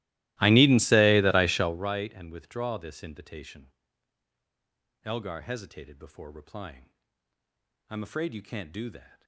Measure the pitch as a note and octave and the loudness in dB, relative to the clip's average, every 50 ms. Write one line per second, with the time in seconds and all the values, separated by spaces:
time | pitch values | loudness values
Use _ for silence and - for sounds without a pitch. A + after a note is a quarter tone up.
0 | _ _ _ _ _ _ _ _ G2 G#2 A2 A#2+ C#3+ C#3+ C3 A#2 - - A#2 G#2+ | _ _ _ _ _ _ _ _ 4 6 8 8 8 8 6 4 4 4 6 6
1 | G#2+ G#2+ G#2 G#2 G2 G2 F#2 F#2 F#2 E2+ - - F#2 E2+ E2+ E2+ G2 G2+ G2+ G2+ | 8 8 6 6 4 4 4 4 2 2 0 -2 -2 -2 -4 -6 -6 -6 -6 -6
2 | G2+ A2+ A2 G2 F2+ E2 E2 E2+ D#2+ _ - A#2+ A#2+ B2 A2+ G2+ E2+ D#2+ D#2 - | -8 -10 -12 -16 -16 -14 -16 -16 -18 _ -10 -8 -8 -8 -8 -10 -12 -14 -14 -14
3 | - E2+ D2+ D2+ D#2 - E2 D#2 C#2+ - - C#2+ C2+ C2 _ _ _ _ _ _ | -16 -14 -14 -16 -18 -16 -16 -16 -16 -16 -20 -20 -20 _ _ _ _ _ _ _
4 | _ _ _ _ _ _ _ _ _ _ _ _ _ _ _ _ _ _ _ _ | _ _ _ _ _ _ _ _ _ _ _ _ _ _ _ _ _ _ _ _
5 | _ A2 A2+ A#2+ G2 F#2+ E2+ D#2+ D2 E2+ B2 A#2 G2+ E2 - - C#2+ C#2+ C#2+ C#2 | _ -8 -8 -8 -8 -10 -12 -12 -10 -10 -10 -10 -10 -16 -16 -18 -18 -18 -18 -20
6 | E2 D#2 _ - D#2+ D2 D2 D#2 D2+ _ - G#2 G2 E2 C#2+ C2 - _ _ _ | -20 -20 _ -18 -18 -16 -16 -18 -20 _ -16 -14 -14 -14 -16 -20 -20 _ _ _
7 | _ _ _ _ _ _ _ _ _ _ _ _ _ _ _ _ _ _ A2 G#2+ | _ _ _ _ _ _ _ _ _ _ _ _ _ _ _ _ _ _ -10 -10
8 | G#2+ - - D#3 E3 E3+ A#2+ G#2 G2 - A#2+ G#2+ F2+ D#2 D#2 G2+ A#2 A#2+ E2 C#2 | -10 -8 -8 -8 -8 -8 -8 -12 -12 -10 -12 -12 -12 -10 -10 -10 -10 -10 -12 -16
9 | - _ _ _ _ | -20 _ _ _ _